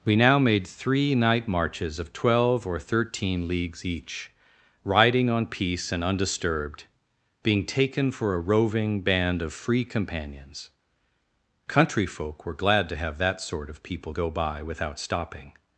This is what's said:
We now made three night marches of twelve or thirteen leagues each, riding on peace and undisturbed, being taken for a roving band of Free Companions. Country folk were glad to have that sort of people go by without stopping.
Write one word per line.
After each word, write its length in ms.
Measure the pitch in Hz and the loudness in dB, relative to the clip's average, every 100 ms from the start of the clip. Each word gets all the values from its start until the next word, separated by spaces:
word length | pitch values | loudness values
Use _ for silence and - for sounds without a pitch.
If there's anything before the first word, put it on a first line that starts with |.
We 120 | - | 4
now 240 | 107 123 143 | 6 6 6
made 260 | 127 104 | 6 4
three 480 | 90 - 131 135 143 | 0 -6 -2 0 2
night 340 | 131 113 117 117 | 2 4 2 0
marches 520 | 87 80 - 85 80 | 0 0 -2 -6 -6
of 120 | 82 | -10
twelve 540 | - 120 120 123 123 | -2 2 4 2 0
or 140 | 95 85 | -2 -6
thirteen 680 | - 113 117 - 98 90 85 | -2 -2 -2 -4 -2 -2 -2
leagues 380 | 90 87 85 | -2 -4 -6
each, 460 | 92 82 - - - _ _ _ _ _ | -6 -6 -8 -14 -14 _ _ _ _ _
riding 460 | 98 98 117 123 123 | 0 6 6 4 2
on 160 | 117 | 0
peace 460 | 104 - 92 90 - | -2 -2 0 0 -2
and 120 | 87 | -2
undisturbed, 800 | 87 95 98 - 87 80 73 - - _ _ _ _ _ | 0 0 0 -2 -2 -2 -4 -10 -20 _ _ _ _ _
being 220 | 110 104 | 0 0
taken 460 | 87 135 135 143 135 | 0 0 0 0 -2
for 220 | - 107 | 0 -2
a 60 | 90 | 0
roving 600 | 82 107 113 110 107 104 | 2 2 2 0 0 0
band 420 | 92 92 90 90 | 2 2 2 0
of 100 | 82 | -4
Free 320 | - - 123 | -6 -2 -2
Companions. 880 | 120 117 87 85 73 71 69 76 - _ _ _ _ _ _ _ _ _ - | 0 -4 -4 -6 -8 -12 -16 -18 -20 _ _ _ _ _ _ _ _ _ 0
Country 400 | 143 160 - 90 | 4 4 2 -2
folk 380 | - 78 78 | -4 -8 -8
were 80 | - | -10
glad 360 | 82 98 104 85 | -2 4 4 2
to 60 | |
have 240 | 80 85 76 | -4 -4 0
that 220 | 92 92 | -2 -2
sort 280 | - 82 73 | -8 -8 -8
of 140 | 78 | -14
people 300 | - 85 - | -10 -8 -6
go 200 | - 85 | -4 -2
by 320 | 82 78 76 | -2 -4 -4
without 360 | 78 80 78 73 | -8 -6 -6 -6
stopping. 540 | - 90 82 71 69 _ _ | -4 -4 -4 -12 -16 _ _